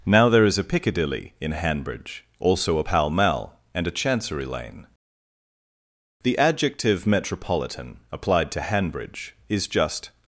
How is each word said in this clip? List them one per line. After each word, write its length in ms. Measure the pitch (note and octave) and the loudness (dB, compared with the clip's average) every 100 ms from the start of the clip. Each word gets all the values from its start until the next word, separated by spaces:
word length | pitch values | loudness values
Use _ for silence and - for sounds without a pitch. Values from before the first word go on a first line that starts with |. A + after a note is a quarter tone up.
Now 240 | - G#2+ A#2+ | 6 6 8
there 160 | A2+ | 6
is 120 | G#2+ F#2+ | 6 2
a 60 | |
Piccadilly 680 | F#2 F3 - F2 D2+ C2 - _ | 0 -2 0 0 -2 -4 -8 _
in 120 | D#2 | -6
Hanbridge; 720 | D2+ E2 D2 B1+ A#1+ - - _ _ | -4 -2 -2 -6 -10 -14 -18 _ _
also 400 | F2+ F#2+ - D#2+ | 0 2 0 0
a 40 | |
Pall 280 | D2+ E2 D2+ | 2 2 2
Mall, 500 | E2+ G2 C#2 G#1 _ _ | 2 2 2 -6 _ _
and 120 | F2+ E2+ | -6 -4
a 40 | |
Chancery 540 | - C3+ B2 - D2 | -4 -2 -2 -4 -6
Lane. 420 | C2 B1+ A#1 - - _ _ _ _ _ _ _ _ _ _ _ _ _ | -6 -8 -10 -16 -20 _ _ _ _ _ _ _ _ _ _ _ _ _
The 140 | B2 A#2 | -2 2
adjective 680 | D3+ D#3 C#3+ - A#2 F#2 | 0 2 -2 0 0 2
"metropolitan," 960 | G#2+ G2 - F#2 - F2 B1+ - B1 G#1+ _ | 2 0 0 -8 -2 -2 -2 -8 -14 -16 _
applied 400 | - - F2+ D2+ | -6 2 2 2
to 100 | E2+ | -6
Hanbridge 720 | - G#2 F2+ - A1+ - - _ _ | -2 -2 -2 -6 -10 -14 -16 _ _
is 180 | G#2 - | -4 0
just. 440 | G2+ D#2 - - _ _ | 0 0 -2 -12 _ _